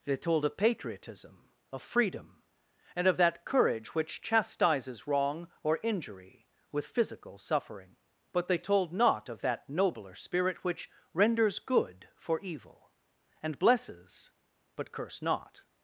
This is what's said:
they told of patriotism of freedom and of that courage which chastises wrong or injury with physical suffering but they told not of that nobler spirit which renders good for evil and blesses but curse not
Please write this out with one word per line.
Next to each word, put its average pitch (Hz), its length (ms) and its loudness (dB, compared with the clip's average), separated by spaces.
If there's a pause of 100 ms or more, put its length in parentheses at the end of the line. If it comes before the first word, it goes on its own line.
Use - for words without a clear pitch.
they 139 140 -2
told 160 280 0
of 143 120 -2
patriotism 113 920 -4 (200)
of 131 100 -8
freedom 185 600 -4 (540)
and 180 120 2
of 175 100 4
that 170 280 2
courage 135 500 2
which - 280 -2
chastises 156 840 0
wrong 147 440 -2 (120)
or 156 200 0
injury 113 680 -6 (240)
with 147 140 -2
physical - 520 -2
suffering 101 580 -4 (360)
but 180 160 0
they 180 100 2
told 180 360 0
not 185 340 2
of 110 140 -8
that 123 260 -2
nobler 135 460 -2
spirit 180 500 -4
which - 260 -4 (220)
renders 220 480 2
good 107 560 0
for - 240 -2
evil 151 520 -12 (500)
and 156 160 -4
blesses 135 760 0 (440)
but - 160 -8
curse - 300 -8
not - 420 -4 (200)